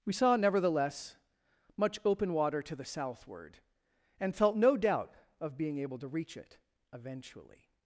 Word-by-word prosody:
We 200 - -3
saw, 245 +4 +5
nevertheless, 180 -10 +1 0.6
much 210 0 0
open 200 -3 +1
water 150 -1 0
to 155 +3 -10
the 135 -2 -12
southward, 130 -6 -10 0.6
and 190 -1 -3
felt 210 0 +4
no 255 +5 +7
doubt 220 -6 0 0.3
of 155 -5 -8
being 155 -2 -3
able 140 -2 -6
to 140 - -10
reach 160 +3 -6
it - - -18 0.3
eventually. 130 +1 -15
160 Hz, 155 wpm, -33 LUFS, 140-205 Hz, 0.6 s, no